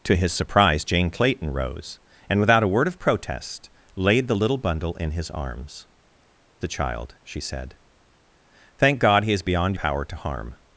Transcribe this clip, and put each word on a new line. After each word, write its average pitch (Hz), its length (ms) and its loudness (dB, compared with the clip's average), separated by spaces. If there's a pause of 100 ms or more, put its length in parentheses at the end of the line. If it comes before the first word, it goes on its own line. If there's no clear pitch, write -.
To 104 100 4
his 90 180 0
surprise 87 500 4
Jane 87 280 2
Clayton 120 400 -2
rose 65 480 -8 (300)
and, 101 100 2
without 110 240 6
a 104 40 2
word 113 200 2
of 180 120 -8
protest, - 680 -4 (260)
laid 107 320 2
the 120 80 0
little 110 220 0
bundle 85 400 -4
in 80 140 -4
his 82 180 -6
arms. 65 580 -10 (720)
"The 92 80 -6
child," 60 560 -6
she - 180 -12
said. 65 360 -12 (1000)
"Thank 139 220 2
God 104 260 6
he 110 80 2
is 95 80 0
beyond 90 340 0
power 71 300 -2
to 80 120 -10
harm." 62 420 -8 (220)